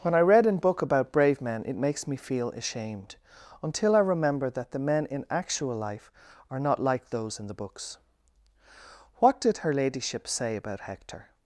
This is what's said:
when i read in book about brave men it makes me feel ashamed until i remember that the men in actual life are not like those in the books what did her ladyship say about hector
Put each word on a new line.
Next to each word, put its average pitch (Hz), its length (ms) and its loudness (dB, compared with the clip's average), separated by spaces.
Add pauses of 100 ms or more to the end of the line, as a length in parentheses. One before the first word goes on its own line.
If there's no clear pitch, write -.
when 170 140 0
i 165 60 6
read 214 260 8
in 202 100 2
book 180 240 2
about 135 300 2
brave 143 300 4
men 113 240 -4
it 131 100 -6
makes 143 320 -2
me 143 80 -4
feel 123 340 -4
ashamed 110 680 -10 (440)
until 214 340 0
i 214 40 8
remember 151 500 2
that 123 220 -8
the 143 80 -4
men 147 260 0
in 139 240 -8
actual 143 460 -4
life 107 360 -8 (380)
are 135 100 -6
not 143 200 2
like 131 300 0
those 110 300 -6
in 107 60 -10
the 101 80 -10
books - 460 -12 (1160)
what 262 220 6
did 220 180 2
her 156 160 -2
ladyship 135 540 -2
say 113 280 -4
about 101 260 -8
hector - 500 -14 (140)